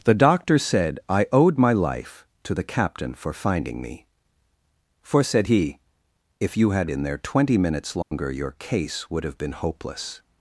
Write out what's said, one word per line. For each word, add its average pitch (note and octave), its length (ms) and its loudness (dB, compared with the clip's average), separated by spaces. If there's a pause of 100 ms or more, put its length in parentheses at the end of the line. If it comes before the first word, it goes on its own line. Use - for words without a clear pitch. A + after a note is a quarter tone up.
The A#2 120 6
doctor D3+ 420 4
said E2+ 500 0
I G2+ 240 2
owed D3 280 4
my B2 140 6
life C#2 520 -2 (180)
to - 120 -4
the F2+ 80 -2
captain E2 500 -4
for D2+ 200 -8
finding C2 480 -2
me, A#1+ 260 -12 (960)
"for," C#3+ 200 2
said G#2+ 240 2
he, F#2+ 340 2 (600)
"if - 160 -4
you A2 160 4
had F#2+ 200 0
in C#2 120 -2
there C#2+ 160 -4
twenty C3+ 380 0
minutes E2 380 0
longer D2 360 -6
your C#2 220 -6
case - 560 -6
would E2 140 -4
have D2 160 -8
been D2 140 -6
hopeless." - 680 -8 (200)